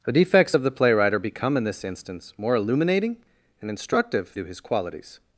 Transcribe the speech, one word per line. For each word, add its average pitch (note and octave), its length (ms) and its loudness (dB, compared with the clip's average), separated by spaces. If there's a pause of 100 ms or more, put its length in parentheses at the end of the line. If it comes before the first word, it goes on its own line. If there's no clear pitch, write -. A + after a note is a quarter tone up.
The - 80 -6
defects F3 440 4
of C3+ 100 2
the C3 80 0
playwriter G#2+ 500 2
become B2 360 -4
in A#2 80 -2
this G#2 180 -6
instance F#2 540 -12
more A#2 180 -2
illuminating E3+ 640 0 (440)
and - 80 -10
instructive G#2+ 680 -4
do G2 80 -6
his E2+ 160 -12
qualities. F2 640 -8 (160)